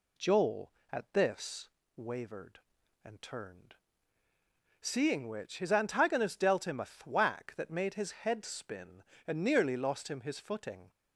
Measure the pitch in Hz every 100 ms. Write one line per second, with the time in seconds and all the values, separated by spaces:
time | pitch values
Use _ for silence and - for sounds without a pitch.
0 | _ _ - 208 135 104 95 _ _ 123
1 | - - 147 - - - - _ _ -
2 | 117 123 113 104 87 - _ _ _ _
3 | - 107 - 123 95 90 - - _ _
4 | _ _ _ _ _ _ _ _ - 247
5 | 302 185 117 107 - - 175 208 214 226
6 | 320 311 214 - 190 190 180 131 104 -
7 | - 139 202 98 - - - 165 190 196
8 | 196 - 220 233 - - - 101 90 90
9 | - - - 156 202 294 147 123 135 139
10 | - 139 127 135 - 214 - 95 90 _
11 | _